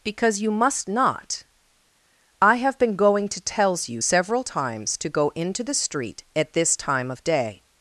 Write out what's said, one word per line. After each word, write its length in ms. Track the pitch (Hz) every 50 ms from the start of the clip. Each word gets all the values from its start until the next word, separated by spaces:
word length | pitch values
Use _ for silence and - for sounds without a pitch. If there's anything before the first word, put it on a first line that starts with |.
| _
'Because 360 | 220 208 - 233 226 208 202
you 120 | 214 220
must 360 | 214 214 233 269 269 - -
not. 560 | - 196 233 262 180 117 - - _ - - - _ _ _ _ _ _ _ _ _ _ _ _ _ _ _ _ _ _ _
I 140 | 190 208 233
have 240 | 240 247 269 262 _
been 160 | 247 226 202
going 340 | 175 202 208 202 202 202 202
to 120 | - 185
tells 460 | _ - - - 202 190 180 165 -
you 140 | - 117
several 460 | 113 110 - 180 180 180 196 226 254
times 540 | 254 - - 160 139 123 113 107 107 - - -
to 100 | - 165
go 220 | - 156 147 147 -
into 280 | 160 165 180 196 -
the 100 | 233 254
street 520 | 285 - - - - 147 123 104 - - _ _ _
at 180 | 156 151 _
this 240 | - 165 165 - -
time 340 | - - - 139 127 127 127
of 140 | 127 - _
day. 380 | 165 160 139 120 110 101 92 _ _ _ _